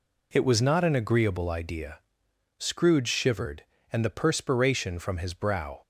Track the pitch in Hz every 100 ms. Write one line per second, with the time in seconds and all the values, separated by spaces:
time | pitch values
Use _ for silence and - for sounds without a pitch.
0 | _ _ _ 139 131 113 131 165 170 139
1 | 110 117 107 90 87 85 82 82 73 -
2 | _ _ _ _ _ _ - - 175 156
3 | 117 - 131 110 73 76 _ _ _ 117
4 | 110 - 160 151 - 123 131 131 95 87
5 | - 90 90 87 104 95 73 71